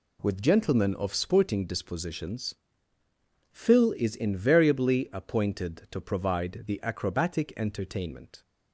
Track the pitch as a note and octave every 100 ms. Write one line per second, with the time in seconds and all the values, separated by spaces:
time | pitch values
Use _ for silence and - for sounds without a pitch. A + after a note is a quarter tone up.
0 | _ _ G2+ F#2+ A#2 G#3+ G#3+ B2 G2 G2
1 | G2 - - F#3+ F#3+ G2+ F2+ F2 - F2
2 | E2+ D#2 E2+ B2 - - _ _ _ _
3 | _ _ _ _ _ - - A#3+ A#3 -
4 | A2+ - A2 F#2+ G#2+ E3+ D#3 C3+ B2+ C3
5 | C3 G2 - A#2 G2+ G2 F2+ E2 - F#2+
6 | - F#2+ F#2+ F2+ F2+ G2+ G#2+ G2+ A2+ -
7 | - - F3 E3 D3 - G#2+ G#2 F#2+ G2+
8 | F2 B1+ C2 - _ _ _